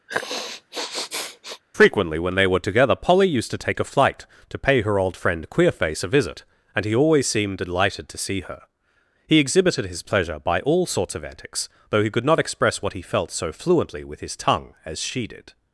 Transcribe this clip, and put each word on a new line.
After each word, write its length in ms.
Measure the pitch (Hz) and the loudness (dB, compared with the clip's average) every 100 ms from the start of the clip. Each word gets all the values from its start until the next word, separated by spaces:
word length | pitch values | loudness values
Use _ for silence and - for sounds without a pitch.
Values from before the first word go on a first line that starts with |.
| _ 1077 - - - - _ - - - - - - - - - _ - | _ -6 -6 -8 -10 -14 _ -10 -8 -8 -8 -8 -8 -12 -16 -16 _ 6
Frequently, 420 | 208 - 85 78 | 6 6 -2 -2
when 180 | 87 92 | 0 2
they 100 | 98 | 2
were 180 | 92 | 2
together, 320 | - 101 131 95 | 2 2 2 2
Polly 320 | - 185 190 | 4 4 4
used 220 | 127 - | 2 -2
to 80 | 107 | -4
take 220 | - 98 | -4 -4
a 100 | 104 | -2
flight, 360 | - 127 - - - _ | 2 2 0 -18 -20 _
to 100 | - | -4
pay 220 | - 135 | 2 2
her 180 | 104 101 | 2 2
old 160 | 92 | 0
friend 320 | - 101 85 87 | 0 -2 -2 -4
Queerface 540 | - 170 - 85 78 | 2 2 2 -4 -2
a 40 | 90 | 0
visit, 360 | 135 95 - _ _ _ | 0 0 -8 _ _ _
and 120 | 107 104 | -4 0
he 100 | 113 | 2
always 320 | 160 151 - | 4 4 2
seemed 300 | 110 104 95 | -2 -2 -4
delighted 500 | 90 87 98 - 78 | -4 0 0 -2 -14
to 100 | - | -10
see 220 | - 98 | -6 -6
her. 220 | - - _ _ _ _ _ _ _ | -6 -16 _ _ _ _ _ _ _
He 120 | 156 | 2
exhibited 460 | 139 180 180 - 95 | 4 2 2 0 -6
his 160 | 87 | -10
pleasure 380 | - 104 82 76 | -2 0 0 -4
by 220 | 85 87 | -2 0
all 240 | 135 175 175 | 2 0 0
sorts 300 | - 90 87 | -2 -4 -6
of 80 | |
antics, 440 | 73 - - - - _ _ | -10 -14 -12 -10 -10 _ _
though 120 | 107 | 0
he 80 | 107 | 2
could 140 | 117 | 0
not 160 | 123 156 | 2 2
express 420 | - - 117 - | 0 0 0 0
what 120 | 98 | -6
he 100 | 95 | -8
felt 300 | - 110 85 | -4 -2 -2
so 180 | - 85 | -6 -6
fluently 540 | - 170 170 98 78 | -6 0 2 0 -8
with 160 | 71 - | -12 -12
his 160 | 85 - | -12 -2
tongue 380 | - 110 65 _ | 0 0 -2 _
as 160 | - 80 | -12 -8
she 260 | - 131 104 | -6 -6 -8
did. 260 | - - _ _ | -12 -20 _ _